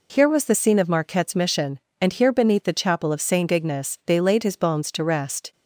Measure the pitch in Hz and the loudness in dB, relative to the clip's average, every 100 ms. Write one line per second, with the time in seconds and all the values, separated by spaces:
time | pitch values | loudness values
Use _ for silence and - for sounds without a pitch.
0 | _ - 285 302 - 214 220 208 175 165 | _ 2 4 2 0 0 4 2 2 -2
1 | 156 185 170 180 175 - 143 139 _ _ | -2 -4 -2 -2 -2 -2 -4 -8 _ _
2 | 185 - 247 254 226 202 - - 196 170 | -2 2 2 4 2 2 0 -2 -2 0
3 | 156 151 - 180 170 170 160 139 143 - | -2 -4 -2 -2 0 -2 -2 -6 -8 -8
4 | - 170 185 220 214 - 170 156 147 - | 0 2 2 2 0 -2 -2 0 -4 -4
5 | 160 156 139 - - _ | -2 -2 -4 -10 -12 _